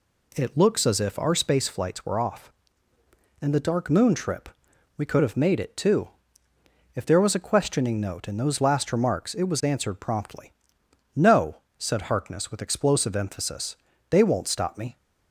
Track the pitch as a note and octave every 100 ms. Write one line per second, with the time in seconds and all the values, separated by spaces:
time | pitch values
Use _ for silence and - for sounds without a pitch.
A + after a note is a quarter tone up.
0 | _ _ _ - C3 D3 G#3 A3 - G#2
1 | G2+ - D3+ E3+ - C#3 - - F#2 -
2 | - G2+ A2+ - - _ _ _ _ _
3 | _ _ _ _ C#3+ D3 D3 F3 E3+ F3
4 | B3 F3+ - F2+ - _ _ _ _ -
5 | D3 - B2+ B2 D#3+ D#3 - - G3 E3+
6 | - _ _ _ _ _ _ _ _ -
7 | - E3 G3+ F#3+ - G#3 - - B2 A2
8 | G#2 F2 - G#2 C#3+ C3+ C3+ C#3+ - A#2
9 | B2 F#2 - - F#3 - C#3+ C#3 - F#2+
10 | - A2 - - - _ _ _ _ _
11 | _ - G3 F#3+ D#2+ - _ _ - A2+
12 | - G#2+ - F2+ - G#2+ G#2 - C#3+ C#3
13 | A2+ G2+ G2 - - - - - _ _
14 | _ F3 A3 G2+ - - F2+ - A#2+ _
15 | _ _ _